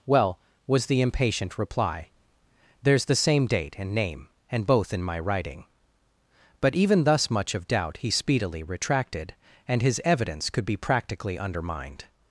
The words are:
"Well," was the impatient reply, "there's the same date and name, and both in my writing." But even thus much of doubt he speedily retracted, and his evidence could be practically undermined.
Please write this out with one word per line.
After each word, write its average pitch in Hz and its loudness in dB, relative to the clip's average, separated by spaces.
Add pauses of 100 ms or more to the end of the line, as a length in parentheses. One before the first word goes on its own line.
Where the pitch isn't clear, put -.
"Well," 120 4 (280)
was 131 2
the 131 4
impatient 117 0
reply, 92 -4 (720)
"there's 135 4
the 139 2
same 143 2
date 85 -2
and 98 -6
name, 85 -2 (200)
and 113 -2
both 113 2
in 92 -2
my 85 -4
writing." 85 -6 (920)
But 135 2
even 190 4
thus 151 4
much 104 -2
of 90 -6
doubt 87 -2
he 120 -4
speedily 98 0
retracted, 90 -4 (320)
and 123 0
his 120 2
evidence 117 0
could 107 -2
be 104 -2
practically 110 -2
undermined. 82 -8 (240)